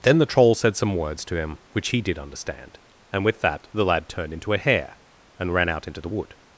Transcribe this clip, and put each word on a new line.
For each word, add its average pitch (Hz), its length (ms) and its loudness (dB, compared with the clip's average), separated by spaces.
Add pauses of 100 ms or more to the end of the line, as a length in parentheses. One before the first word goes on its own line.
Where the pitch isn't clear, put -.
Then 160 140 6
the 160 80 6
troll 120 300 6
said 110 200 2
some 104 200 0
words 78 300 -4
to 90 100 -6
him 78 240 -4 (120)
which - 180 -4
he 123 120 0
did 95 160 -4
understand, 71 640 -12 (320)
and 98 120 -2
with 110 180 0
that 76 320 -2
the 104 120 0
lad 85 240 0
turned 80 240 -8
into 82 200 -4
a 104 40 0
hare, - 400 -2 (400)
and 90 160 -4
ran 87 160 2
out 78 180 -6
into - 140 -12
the 85 80 -10
wood. 98 280 -8 (220)